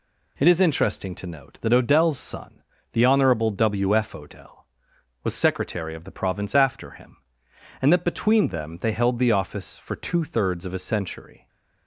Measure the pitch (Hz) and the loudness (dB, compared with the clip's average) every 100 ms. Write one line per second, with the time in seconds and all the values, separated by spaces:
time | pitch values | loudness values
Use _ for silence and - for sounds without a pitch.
0 | _ _ _ _ 147 165 180 - 113 - | _ _ _ _ 4 6 2 2 -2 -2
1 | 95 87 90 80 69 - 113 123 120 147 | -8 -6 -8 -10 -14 -6 2 2 4 2
2 | 165 143 - 82 80 _ _ _ _ 113 | 2 0 -4 -8 -12 _ _ _ _ 2
3 | 123 139 135 117 110 98 110 101 95 107 | 4 4 4 2 0 2 0 2 2 2
4 | 107 80 73 73 73 - _ _ _ _ | 0 -12 -14 -16 -18 -20 _ _ _ _
5 | _ _ 113 - 160 - - 87 80 82 | _ _ -2 2 2 0 -6 -6 -6 -8
6 | 90 - 95 92 101 139 135 - 73 - | -12 -4 -2 0 0 2 2 -2 -14 -14
7 | - - _ _ _ _ - - 135 170 | -20 -20 _ _ _ _ -20 -2 2 2
8 | 170 - - 220 139 82 76 85 113 104 | 0 -2 2 2 2 -2 -6 -4 -4 0
9 | 123 120 123 101 95 101 - - - 98 | -2 2 2 2 -2 -6 -8 -12 -8 -8
10 | - 175 160 117 98 87 90 90 - 107 | -2 -2 0 0 0 -2 -4 -6 -2 -2
11 | 95 - 73 - _ _ _ _ | -2 -10 -16 -20 _ _ _ _